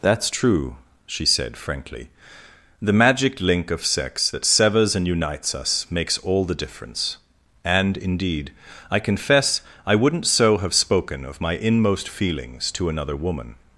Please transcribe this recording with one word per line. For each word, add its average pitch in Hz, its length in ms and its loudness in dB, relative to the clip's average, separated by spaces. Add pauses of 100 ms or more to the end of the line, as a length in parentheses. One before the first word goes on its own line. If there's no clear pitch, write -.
"That's 107 280 2
true," 82 480 0 (280)
she - 200 -8
said 58 320 -2
frankly. 67 520 -10 (720)
"The 101 120 2
magic 131 460 4
link 87 300 2
of 82 160 -4
sex - 460 -2
that - 160 -6
severs 107 500 4
and 90 120 0
unites 80 460 -2
us - 360 -4
makes 85 300 -2
all 95 260 0
the 87 100 -2
difference. - 640 -8 (480)
And, 95 320 2
indeed, 87 540 -2 (380)
I 104 100 0
confess - 640 0 (240)
I 104 100 4
wouldn't 147 300 2
so 107 340 4
have 92 140 -2
spoken 80 520 0
of 69 160 -12
my 85 160 -2
inmost 110 500 2
feelings 65 680 -4
to 90 160 -2
another 73 260 -4
woman." 71 400 -6 (240)